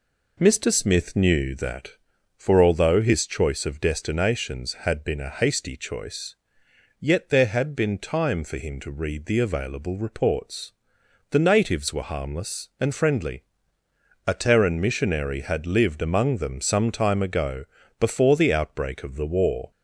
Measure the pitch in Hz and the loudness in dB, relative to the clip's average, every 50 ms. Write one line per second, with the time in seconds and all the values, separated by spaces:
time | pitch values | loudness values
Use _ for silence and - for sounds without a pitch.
0 | _ _ _ _ _ _ _ _ 165 202 220 - - 240 - - - 104 90 87 | _ _ _ _ _ _ _ _ 6 6 6 6 0 0 0 2 2 4 4 4
1 | - - - 101 95 90 85 71 67 67 67 67 67 64 62 65 - - - _ | 2 0 0 2 4 4 4 4 0 -4 -6 -6 -6 -6 -6 -10 -14 -18 -20 _
2 | _ _ _ _ _ _ _ _ - - 95 92 90 87 85 80 85 82 85 104 | _ _ _ _ _ _ _ _ 0 4 6 8 8 6 6 4 4 4 4 4
3 | 110 117 127 160 - - - - 92 73 69 - - 80 73 76 - 85 73 - | 4 2 2 0 0 -6 0 0 0 0 0 -2 -6 -8 -6 -2 -2 -2 -2 -2
4 | - - 78 80 90 107 120 - - - 73 64 62 - - - - 90 82 76 | -6 -4 -2 0 0 0 0 -2 -6 -8 -8 -8 -8 -10 -10 -4 -2 -2 -2 -2
5 | - 80 78 73 69 67 - - 120 143 143 - - 80 65 - - - - 58 | -4 -6 -6 -6 -8 -10 -2 0 0 0 0 -4 -8 -10 -12 -12 -10 -10 -10 -10
6 | 50 - - - - - - _ _ _ _ _ _ _ _ _ _ _ _ _ | -10 -12 -14 -14 -14 -16 -18 _ _ _ _ _ _ _ _ _ _ _ _ _
7 | - 139 170 185 _ _ - 131 127 107 107 120 135 151 143 - 113 104 101 95 | 0 0 0 0 _ _ 4 4 4 4 2 -2 -2 -2 -2 -2 0 0 -2 -4
8 | - - - 160 165 147 104 82 76 - - 67 80 78 69 67 - - 71 71 | -6 -6 -4 -2 0 0 -2 -2 -4 -6 -8 -8 -8 -8 -10 -10 -10 -10 -8 -6
9 | 80 76 76 76 73 - 104 117 123 107 82 69 67 67 69 69 73 90 92 98 | -6 -6 -6 -8 -4 -2 0 0 0 0 -2 -4 -6 -8 -10 -8 -6 -6 -6 -4
10 | 110 113 _ - 135 110 76 65 - _ - - - - _ _ _ _ _ _ | -6 -8 _ 0 0 2 2 0 -4 _ -16 -16 -16 -16 _ _ _ _ _ _
11 | _ _ _ _ _ _ - 143 160 175 208 220 196 - 92 73 71 - - 73 | _ _ _ _ _ _ 0 2 4 4 4 4 4 2 -2 -4 -4 -6 -6 -6
12 | 67 - 80 69 67 71 73 78 101 - - - - _ _ _ 131 143 139 - | -6 -6 -8 -8 -6 -6 -6 -8 -8 -8 -12 -12 -14 _ _ _ -4 -4 -2 0
13 | 160 156 147 113 82 71 62 - _ _ _ _ _ _ _ _ _ _ _ _ | 0 0 0 0 -4 -6 -8 -10 _ _ _ _ _ _ _ _ _ _ _ _
14 | _ _ _ _ _ - 92 _ - 123 120 113 104 90 82 82 92 113 - - | _ _ _ _ _ -4 -4 _ 2 4 6 6 6 4 2 0 0 -2 0 -2
15 | - 104 82 76 71 69 69 67 65 - 90 76 76 87 92 113 117 90 73 76 | -2 0 0 -2 -2 -4 -4 -6 -4 -4 -4 -4 -2 0 2 2 2 2 0 -4
16 | 85 80 90 101 117 143 135 82 78 67 65 67 - - 104 104 113 117 - - | -4 0 0 2 2 0 0 -2 -4 -6 -6 -6 -4 -2 0 0 0 0 0 0
17 | 113 104 101 98 98 92 92 90 76 67 65 65 69 _ _ _ _ _ _ _ | 0 0 2 0 -2 -2 -2 -2 -2 -2 -6 -8 -12 _ _ _ _ _ _ _
18 | 113 110 - - 131 131 147 151 170 131 78 76 78 - _ - 69 65 65 - | 0 0 2 2 4 4 6 4 4 2 4 2 0 -2 _ -6 -6 -6 -6 -10
19 | - 71 67 73 76 76 85 92 95 78 64 60 - - _ _ | -10 -10 -6 -6 -6 -2 0 2 2 2 0 -2 -10 -14 _ _